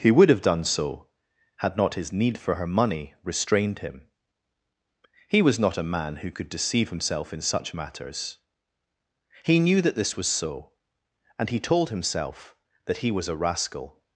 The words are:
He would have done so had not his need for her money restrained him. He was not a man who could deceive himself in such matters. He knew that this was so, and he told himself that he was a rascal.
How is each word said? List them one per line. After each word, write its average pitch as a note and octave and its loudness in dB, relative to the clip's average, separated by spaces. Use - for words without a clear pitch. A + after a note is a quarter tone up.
He A#2 6
would D#3+ 8
have A2 4
done E2 2
so D2+ -4
had F#2 -2
not G2+ 2
his E2+ -6
need A2 0
for - -2
her F2 -4
money F2 0
restrained G2+ 0
him. C2+ -12
He G#3 4
was C3+ 4
not G2 2
a F2 -2
man D#2+ -4
who F2 -8
could D#2+ -10
deceive A2 -2
himself E2 -6
in E2 -8
such - -4
matters. D2 -10
He E3 6
knew F3+ 4
that E3 2
this - -2
was F#2 -6
so, D2 -6
and A2+ -4
he A#2 -2
told E3 0
himself E2 -6
that F#2 -2
he A#2+ -2
was F2+ -2
a E2 -4
rascal. D#2 -6